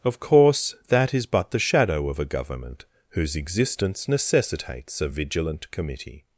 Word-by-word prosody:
Of 125 -1 -2
course, 145 -2 +6
that 125 +1 +3
is 130 -3 0
but - - -1
the - - -1
shadow 75 -2 +2
of 70 - -8
a 75 - -2
government 60 -2 -9 0.2
whose 80 -2 -3
existence 95 - -2
necessitates 135 - -1
a 75 - -2
Vigilant 75 +2 -5
Committee. 75 -8 -10
80 Hz, 150 wpm, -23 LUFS, -, 0.2 s, course